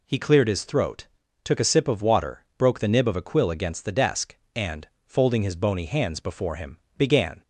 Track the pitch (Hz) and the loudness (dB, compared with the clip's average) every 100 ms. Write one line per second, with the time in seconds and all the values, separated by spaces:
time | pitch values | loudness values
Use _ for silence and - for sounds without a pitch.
0 | _ 135 - 147 110 98 - 143 82 - | _ -6 4 4 4 -2 -2 -2 -2 -6
1 | - _ _ _ - 151 - - 120 101 | -20 _ _ _ -4 -2 2 2 2 -2
2 | 104 107 71 62 _ _ 127 120 107 117 | 2 2 0 -12 _ _ 2 2 2 2
3 | 117 90 - 156 98 82 90 82 - 95 | 2 -2 -2 0 0 -2 -6 -6 -4 -2
4 | 127 - - _ _ 120 95 78 - _ | -2 -2 -10 _ _ -8 -6 -8 -14 _
5 | _ - 131 117 101 85 104 95 80 151 | _ 0 2 2 -2 -2 -2 -2 -4 -4
6 | 101 76 95 - 90 78 73 76 _ _ | -4 -6 -10 -6 -8 -6 -12 -16 _ _
7 | 139 143 85 - | 2 2 0 -8